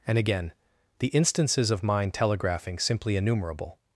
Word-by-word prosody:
And 115 +1 +2
again: 100 -7 0 0.5
The 125 - 0
instances 145 -6 +3
of 110 -5 -1
mind 100 -2 0
telegraphing 90 -4 -1
simply 110 -1 0
innumerable. 100 -6 -3
105 Hz, 135 wpm, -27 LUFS, 95-115 Hz, 0.5 s, instances